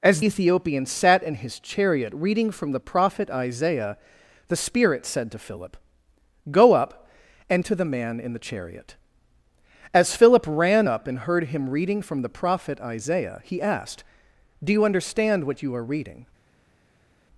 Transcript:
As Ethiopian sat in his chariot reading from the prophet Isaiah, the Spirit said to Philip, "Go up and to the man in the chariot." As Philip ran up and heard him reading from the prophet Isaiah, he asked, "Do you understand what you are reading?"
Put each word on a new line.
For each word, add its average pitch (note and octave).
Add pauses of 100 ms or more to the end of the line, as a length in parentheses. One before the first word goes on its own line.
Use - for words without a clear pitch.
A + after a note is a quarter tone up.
As F#3
Ethiopian F3
sat F#3
in D#3+
his A2
chariot D3+
reading G#3
from D3
the C3
prophet F#3+
Isaiah, B2+ (500)
the E3+
Spirit G3+
said A#2
to A2+
Philip, F2+ (720)
"Go G#3
up - (400)
and F3+
to G#3
the F3+
man A#2+
in A#2+
the A#2
chariot." - (1000)
As F3
Philip A#3
ran F3
up A2+
and B2+
heard E3+
him C3+
reading F#3
from C#3+
the A#2+
prophet F3+
Isaiah, A#2
he -
asked, E3 (580)
"Do D3+
you G#3+
understand G#3
what C#3
you C3
are A#2+
reading?" B2 (1120)